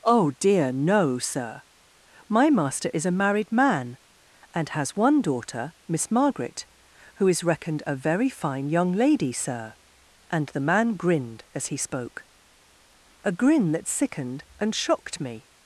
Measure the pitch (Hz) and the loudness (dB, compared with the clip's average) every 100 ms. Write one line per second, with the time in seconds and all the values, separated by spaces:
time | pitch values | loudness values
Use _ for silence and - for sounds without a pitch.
0 | 226 233 156 131 196 196 131 131 156 208 | 4 4 4 2 2 4 2 0 2 4
1 | 156 127 - 139 117 - _ _ _ _ | 2 0 -4 -6 -8 -12 _ _ _ _
2 | _ - - 214 302 254 139 - 170 165 | _ -20 -2 4 6 4 2 -2 -4 -2
3 | 180 180 196 208 214 226 269 160 120 123 | -2 0 2 0 0 2 2 2 -4 -12
4 | _ _ _ _ - 170 156 156 139 - | _ _ _ _ -8 -6 -4 -4 -4 0
5 | 247 302 185 127 - 123 135 - - 160 | 4 4 2 -2 -4 -8 -10 -12 -6 -4
6 | - 226 285 - 120 - - _ _ - | 0 2 2 0 -8 -8 -18 _ _ -20
7 | - - 190 175 170 156 - 151 - 139 | -20 0 2 2 0 -2 -4 -6 -6 -4
8 | 156 175 254 - 151 135 139 170 180 185 | 0 0 -2 -2 -4 -4 -2 0 0 2
9 | 269 302 139 120 - 120 110 - _ _ | 2 2 0 -4 -6 -6 -10 -18 _ _
10 | _ _ _ 165 143 143 143 196 233 185 | _ _ _ -4 -2 -2 0 2 0 0
11 | 170 165 120 113 - 143 - 143 - 135 | 0 0 -2 -12 -12 -10 -8 -6 -6 -6
12 | 117 - - _ _ _ _ _ _ _ | -8 -12 -20 _ _ _ _ _ _ _
13 | _ _ 202 175 247 320 175 160 - - | _ _ -6 2 4 4 4 0 -2 -2
14 | 277 - 123 135 - - 214 - - 330 | -2 -4 -8 -10 -14 -6 -4 -2 -2 -2
15 | - - 135 110 _ _ | -2 -10 -10 -10 _ _